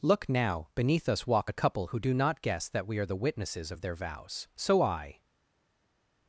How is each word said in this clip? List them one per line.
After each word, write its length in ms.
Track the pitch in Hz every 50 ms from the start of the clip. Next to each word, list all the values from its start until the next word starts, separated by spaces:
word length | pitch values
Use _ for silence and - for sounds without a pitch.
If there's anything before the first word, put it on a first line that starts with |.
| -
Look 240 | 147 202 - -
now, 420 | - 135 123 120 104 87 80 80 - _
beneath 340 | - 123 127 160 165 -
us 200 | - 120 - -
walk 240 | 120 117 104 - -
a 40 |
couple 360 | - - - 143 _ 107 90 -
who 100 | - 113
do 160 | 95 131 127
not 260 | 127 135 151 156 _
guess 280 | - 120 95 82 - -
that 180 | - 110 90
we 120 | 104 110 104
are 80 | 101
the 100 | 90 98
witnesses 560 | 95 110 147 - - 98 - - 90 80 78
of 100 | 92 82
their 140 | - 92 85
vows. 520 | 82 90 82 76 - - - - - - _ _
"So 260 | - - - 196 190
I 380 | 147 107 87 78 76 71 - _ _ _ _ _ _ _ _ _ _ _ _ _ _ _ _ _ _ _ _ _ _